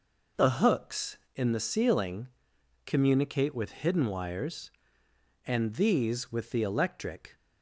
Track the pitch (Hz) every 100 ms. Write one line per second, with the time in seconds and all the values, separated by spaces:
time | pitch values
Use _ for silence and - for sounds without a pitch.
0 | _ _ _ - 135 123 226 - - -
1 | - - _ - 123 113 - 214 247 147
2 | 92 95 127 _ _ _ _ _ - 143
3 | 139 135 139 143 143 120 104 - 160 180
4 | 117 92 87 90 143 - - _ _ _
5 | _ _ _ _ - 123 113 113 220 165
6 | 113 120 - 117 110 120 104 107 180 -
7 | 90 82 - - _ _